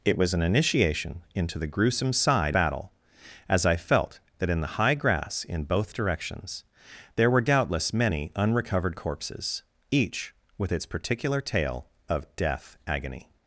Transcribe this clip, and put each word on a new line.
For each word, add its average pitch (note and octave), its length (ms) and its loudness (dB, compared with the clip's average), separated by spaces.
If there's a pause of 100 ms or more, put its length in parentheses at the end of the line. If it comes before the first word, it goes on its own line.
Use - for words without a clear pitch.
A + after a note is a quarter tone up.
It F#2+ 140 4
was F2+ 160 2
an E2+ 80 2
initiation E2+ 800 2 (140)
into E2+ 240 -2
the D#2 80 -2
gruesome A#2+ 440 0
side F#2 440 2
battle, D2+ 400 0 (560)
as F#2 180 4
I E2+ 80 6
felt - 460 0 (180)
that F2 120 0
in E2 100 2
the - 180 -6
high A#2+ 160 2
grass B2 540 -2
in D#2+ 160 -4
both F#2 280 -2
directions - 720 -6 (520)
there A#2 140 6
were B2+ 100 6
doubtless A#2 520 2
many F#2+ 440 0
unrecovered G2 580 0
corpses, - 680 -8 (280)
each - 440 -2 (240)
with F#2 140 0
its E2 140 -2
particular C#3 540 -4
tale C2+ 460 -2 (220)
of D2 180 -2 (100)
death D2 400 -4 (100)
agony. C2+ 420 -6 (180)